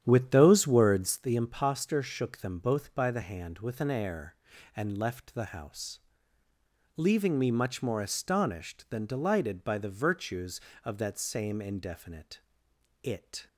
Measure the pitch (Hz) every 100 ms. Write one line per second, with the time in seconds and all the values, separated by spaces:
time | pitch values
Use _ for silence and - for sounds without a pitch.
0 | - 127 127 135 160 202 151 120 107 98
1 | 92 - 131 120 117 - 139 135 - 151
2 | 131 - 120 - 98 90 120 143 - -
3 | 123 120 98 92 87 85 113 127 143 127
4 | 101 82 73 _ _ - - - 107 101
5 | 117 123 - - 101 87 71 - - -
6 | _ _ _ _ _ _ _ _ _ -
7 | 170 220 196 143 127 117 123 - 127 110
8 | 98 - - 190 165 85 - - - 117
9 | 107 131 175 214 120 90 - 107 104 98
10 | 151 180 - 90 90 - - - 120 101
11 | 104 - - 123 107 107 101 98 90 82
12 | - 82 - - _ _ _ _ _ _
13 | 135 98 _ - -